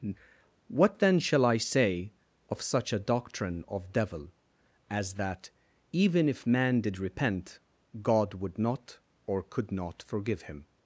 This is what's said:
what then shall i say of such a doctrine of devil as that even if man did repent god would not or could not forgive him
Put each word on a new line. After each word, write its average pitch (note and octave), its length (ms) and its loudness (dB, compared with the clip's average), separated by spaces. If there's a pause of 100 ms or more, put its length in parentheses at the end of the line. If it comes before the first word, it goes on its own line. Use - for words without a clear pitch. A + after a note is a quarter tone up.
(680)
what F#3+ 320 2
then F#3+ 200 6
shall C#3+ 260 4
i A#2 120 4
say G#2 560 0 (360)
of - 120 -6
such - 320 -2
a G#2+ 60 0
doctrine G2 680 -2
of F#2 260 -8
devil F2 380 -2 (580)
as G#2 260 -2
that F#2+ 340 -6 (420)
even E3+ 380 2
if - 160 -6
man B2 360 4
did G2 180 -2
repent F#2+ 600 -2 (420)
god G#2+ 340 2
would F#2 220 -6
not A#2 420 -4 (280)
or G2 160 -2
could - 280 -6
not F#2 340 -6
forgive G#2+ 380 -4
him D2 220 -14 (200)